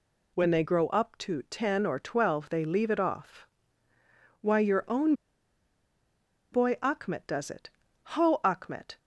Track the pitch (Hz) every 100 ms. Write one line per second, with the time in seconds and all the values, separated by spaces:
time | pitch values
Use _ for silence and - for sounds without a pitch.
0 | _ _ _ - 175 165 156 175 160 208
1 | 226 _ - 151 - - 220 196 202 151
2 | - 233 208 151 147 165 156 185 220 202
3 | 180 - - - - _ _ _ _ _
4 | _ _ _ _ 208 214 208 196 - 247
5 | 311 294 _ _ _ _ _ _ _ _
6 | _ _ _ _ _ 247 247 240 - 302
7 | - 165 - 143 - - - _ _ _
8 | - 294 330 311 190 175 - 135 - -